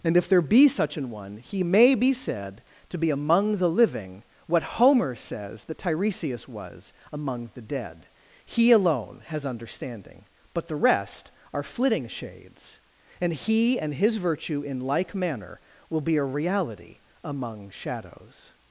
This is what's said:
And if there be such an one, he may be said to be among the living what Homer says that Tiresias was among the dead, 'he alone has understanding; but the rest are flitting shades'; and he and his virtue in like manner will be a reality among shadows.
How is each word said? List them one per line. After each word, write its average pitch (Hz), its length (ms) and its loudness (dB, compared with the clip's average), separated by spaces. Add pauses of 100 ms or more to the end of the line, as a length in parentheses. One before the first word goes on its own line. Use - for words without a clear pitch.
And 165 140 4
if 180 100 4
there 185 140 6
be 214 260 8
such 170 300 0
an 135 120 -4
one, 104 280 -8
he 185 260 -4
may 220 320 6
be 254 180 2
said 101 500 -6 (260)
to - 80 -6
be 160 120 0
among 165 480 2
the 175 120 2
living 123 540 0 (240)
what 165 160 2
Homer 233 520 4
says 107 500 -8
that - 120 -8
Tiresias 165 720 -2
was 92 440 -10 (220)
among 127 400 -6
the 123 80 -12
dead, 107 460 -8 (360)
'he 233 280 4
alone 135 540 2
has 151 200 -6
understanding; 113 800 -8 (300)
but 170 120 -4
the 156 80 -4
rest 147 560 0 (220)
are 147 100 -2
flitting 220 440 0
shades'; - 720 -14 (420)
and 175 120 0
he 226 460 2
and 151 140 -4
his 208 240 2
virtue 151 460 -2
in 139 160 -4
like 139 340 -2
manner 135 480 -4 (300)
will 160 100 0
be 156 140 0
a 147 80 2
reality 139 720 -2 (260)
among 117 460 -6
shadows. 110 840 -10 (160)